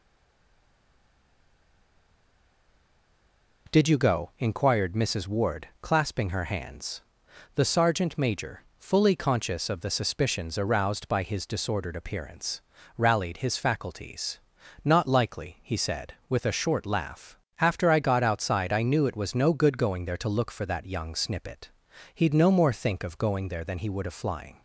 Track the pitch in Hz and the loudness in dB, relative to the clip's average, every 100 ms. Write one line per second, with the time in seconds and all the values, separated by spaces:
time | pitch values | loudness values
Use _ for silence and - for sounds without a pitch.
0 | _ _ _ _ _ _ _ _ _ _ | _ _ _ _ _ _ _ _ _ _
1 | _ _ _ _ _ _ _ _ _ _ | _ _ _ _ _ _ _ _ _ _
2 | _ _ _ _ _ _ _ _ _ _ | _ _ _ _ _ _ _ _ _ _
3 | _ _ _ _ _ _ - 156 147 139 | _ _ _ _ _ _ 2 2 4 4
4 | 120 82 80 _ 117 - 135 113 95 104 | 4 2 -2 _ -4 2 2 2 0 0
5 | 113 104 90 107 101 76 - _ - 160 | 0 -2 -4 -2 0 -2 -12 _ 0 0
6 | 147 - 98 92 87 95 - - - - | 0 -4 -2 -4 -4 -6 -8 -12 -12 -12
7 | _ _ _ - - - 135 - 170 156 | _ _ _ -20 -8 -2 0 2 2 2
8 | 175 - 131 101 - - _ _ - 190 | -2 0 0 -2 -6 -14 _ _ 0 4
9 | 208 185 - 120 - 85 - 95 101 - | 4 2 2 0 0 -4 -4 -4 -4 -4
10 | - - 135 - 82 101 101 110 98 104 | -4 -2 -2 -2 -4 -4 0 2 2 -2
11 | - 101 92 101 - 104 - 104 87 82 | -2 -2 -2 -6 -4 -6 -2 -4 -4 -8
12 | - 92 71 - - - _ - - - | -8 -8 -8 -10 -10 -10 _ -20 -18 0
13 | 117 113 87 85 127 - 131 113 - - | 2 2 -2 -4 -4 -2 -2 -2 -6 -12
14 | 85 - - - _ _ - - 143 165 | -16 -12 -12 -12 _ _ -20 -8 2 2
15 | 143 131 113 - 78 - - - - 73 | 4 2 2 -6 -14 -16 -6 -4 -4 -6
16 | - - _ 127 117 - - 131 98 101 | -8 -18 _ -2 -2 -2 -2 -2 -2 -4
17 | 73 - - - _ - 165 - 175 160 | -4 -12 -20 -20 _ -2 0 2 4 4
18 | 139 123 120 104 - 107 92 104 117 151 | 4 2 2 0 0 -2 0 0 2 2
19 | 135 104 101 123 143 151 147 127 113 90 | 2 0 -4 2 2 4 2 2 -2 -2
20 | 90 90 117 104 113 - 95 87 - 90 | -6 -4 -2 -2 -2 -6 -4 -4 -4 -6
21 | 80 78 - 87 - - - _ _ - | -6 -6 -6 -6 -8 -16 -20 _ _ -20
22 | - - 165 151 175 185 156 113 120 95 | -20 2 6 8 8 8 4 4 -2 -2
23 | 90 - 110 98 95 85 82 90 107 98 | -6 -2 0 0 -2 -6 -4 -4 -4 -4
24 | 90 - 107 78 69 - | -6 -6 -6 -6 -10 -18